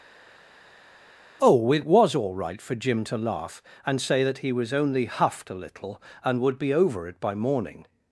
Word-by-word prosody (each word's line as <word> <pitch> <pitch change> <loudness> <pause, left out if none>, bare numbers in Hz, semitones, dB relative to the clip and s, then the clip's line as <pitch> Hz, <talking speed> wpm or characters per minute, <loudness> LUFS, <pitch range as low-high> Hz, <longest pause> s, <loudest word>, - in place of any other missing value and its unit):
Oh, 120 +4 +6
it 150 -1 0
was 195 +2 +6
all 95 -10 -2
right 95 +1 -7
for 130 - -6
Jim 115 -1 -2
to 120 - -5
laugh 110 -1 -6 0.2
and 135 -2 -1
say 130 0 +2
that 135 0 -2
he 140 -1 -4
was 120 -1 -3
only 140 -3 0
huffed - - -2
a - - -8
little 95 0 -13 0.2
and 125 -1 0
would 130 0 0
be 140 -1 -1
over 165 - +1
it 90 +1 -15
by 100 0 -3
morning. 120 -2 -3
130 Hz, 185 wpm, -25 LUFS, 110-140 Hz, 0.2 s, Oh